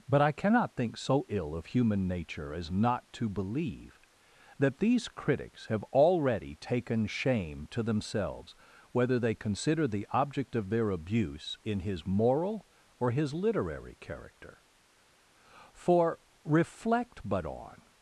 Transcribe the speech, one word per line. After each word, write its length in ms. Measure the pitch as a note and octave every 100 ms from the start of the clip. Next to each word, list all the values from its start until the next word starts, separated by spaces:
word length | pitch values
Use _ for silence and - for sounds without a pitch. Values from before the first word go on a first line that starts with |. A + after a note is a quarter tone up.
| -
But 140 | C#3+
I 100 | D3
cannot 440 | - G3 A#3+ E3
think 220 | - A#2 -
so 280 | - C3+ -
ill 260 | G#2 D2+
of 120 | D#2+ -
human 400 | B2 A#2+ G2+ F#2
nature 460 | F2+ E2 - C#2+
as 180 | D#2 E2
not 340 | F#2 A#2+ B2 _
to 160 | - A#2
believe, 680 | G2 F#2+ B2+ E3 B2+ A#1 - - _ _ - - -
that 220 | C#3 -
these 280 | G#3+ B3 -
critics 600 | - - C3 B1+ - -
have 140 | A2 -
already 720 | C3 D#3+ F#3 C#3 G2+ C#2 -
taken 500 | - B2 - A2+ G#2
shame 640 | - C#3+ A#2+ E2 C#2+ D2+
to 140 | -
themselves, 720 | A2+ G#2+ - A2+ E2+ B1 - - - - -
whether 280 | B2 B2 B2+
they 160 | A#2 G#2+
consider 520 | G#2+ G2 C#3+ D#3+ C#3+
the 200 | G2+ G#2
object 440 | A#2+ C#3+ C#3 B2 A#2
of 140 | F#2+
their 200 | A2+ A2
abuse 680 | F#2 D#2+ A#2 E2+ C#2+ - -
in 180 | - G2+
his 240 | F#2 F2+ F#2
moral 600 | G2 A#2 C#3 F#3 A3 - _ _ _
or 120 | B2
his 220 | A#2+ D3+
literary 640 | D#3 G#3 G3 F#2 C2+ A#1 -
character. 640 | - D#2+ A1+ _ - - _ _ _ _ _ _ _ _ _ - -
For 460 | - - F3 E3+ - _ _
reflect 760 | - D#3 - - A3+ A#3 A#3+ -
but 200 | G#2 F#2+
on 440 | D2+ B1+ A#1 - - _